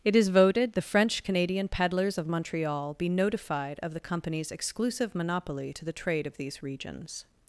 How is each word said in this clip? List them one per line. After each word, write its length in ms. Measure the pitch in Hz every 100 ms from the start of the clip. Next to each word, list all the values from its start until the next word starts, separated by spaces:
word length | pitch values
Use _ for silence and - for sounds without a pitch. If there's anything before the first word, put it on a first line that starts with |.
It 120 | 214
is 140 | 220 196
voted 440 | 185 190 233 247
"the 80 | 190
French 420 | - 208 226 -
Canadian 460 | - 185 175 190 196
peddlers 500 | - 180 185 196 190
of 80 |
Montreal" 680 | 160 165 165 165 156 147 143
be 160 | 151 175
notified 720 | 180 202 214 - 147 139 147
of 100 | 170
the 60 | 160
company's 500 | - 170 160 160 156
exclusive 640 | - - - 240 - 233
monopoly 600 | 175 170 180 - 139 135
to 160 | 139 160
the 80 |
trade 320 | 160 - 156 143
of 100 | -
these 260 | 139 -
regions. 640 | 139 135 - 69 165 - - _